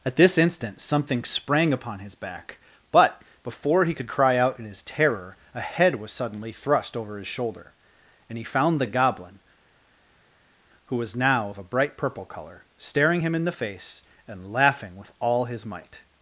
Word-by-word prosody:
At 130 Hz, -1 st, -4 dB
this 180 Hz, +4 st, +7 dB
instant 160 Hz, -, +1 dB
something 145 Hz, -4 st, -1 dB
sprang 150 Hz, +4 st, +2 dB
upon 120 Hz, -5 st, -6 dB
his 100 Hz, 0 st, -15 dB
back; -, -, -12 dB, 0.3 s
but, -, -, +6 dB, 0.2 s
before 175 Hz, +6 st, +1 dB
he 170 Hz, -, -1 dB
could 135 Hz, -6 st, -9 dB
cry 130 Hz, -1 st, +3 dB
out 125 Hz, +1 st, +2 dB
in 115 Hz, -, -13 dB
his 100 Hz, -3 st, -11 dB
terror, 100 Hz, -12 st, -1 dB, 0.2 s
a -, -, -8 dB
head 180 Hz, -6 st, +2 dB
was 105 Hz, 0 st, -7 dB
suddenly 115 Hz, -2 st, -6 dB
thrust 140 Hz, +1 st, -1 dB
over 105 Hz, -3 st, -8 dB
his 95 Hz, -, -11 dB
shoulder, 120 Hz, 0 st, -6 dB, 0.5 s
and 115 Hz, -, -10 dB
he 115 Hz, -, -9 dB
found 150 Hz, +5 st, +1 dB
the 130 Hz, -, 0 dB
Goblin, 100 Hz, -6 st, 0 dB, 1.5 s
who 125 Hz, -, -4 dB
was 115 Hz, 0 st, -5 dB
now 125 Hz, -5 st, +2 dB
of 100 Hz, -, -13 dB
a 100 Hz, -, -14 dB
bright 90 Hz, -, -1 dB
purple -, -, -5 dB
color, -, -, -16 dB
staring 160 Hz, +4 st, +2 dB
him 165 Hz, 0 st, -1 dB
in 165 Hz, 0 st, -1 dB
the 175 Hz, -, -1 dB
face 105 Hz, -, -6 dB, 0.2 s
and 95 Hz, +3 st, -14 dB
laughing 130 Hz, -8 st, +2 dB
with 100 Hz, +1 st, -19 dB
all 120 Hz, +1 st, +1 dB
his 120 Hz, -2 st, -9 dB
might. 105 Hz, -, -14 dB
125 Hz, 180 wpm, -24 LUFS, 105-145 Hz, 1.5 s, this